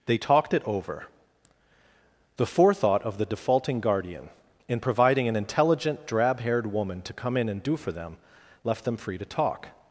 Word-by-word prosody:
,They 120 -1 +2
talked 145 +6 +3
it - - +2
over. 100 -5 -5 1.3
The - - +1
forethought 195 +3 +4
of 110 -4 -6
the 110 - -1
defaulting 130 +3 0
guardian 95 -5 -2 0.4
in 120 -1 -2
providing 125 +1 +4
an 115 -1 0
intelligent, 155 +8 +1
drab 120 +2 +1
haired 120 -2 -1
woman 95 -4 -4
to 95 - -10
come 125 0 -4
in 120 -3 +1
and 100 -1 -6
do 150 +4 -1
for 155 - -7
them 85 -2 -11 0.5
left 115 -1 -3
them 120 -2 -2
free 100 -4 -8
to 100 - -9
talk. 95 -1 -3
115 Hz, 175 wpm, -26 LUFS, 105-130 Hz, 1.3 s, forethought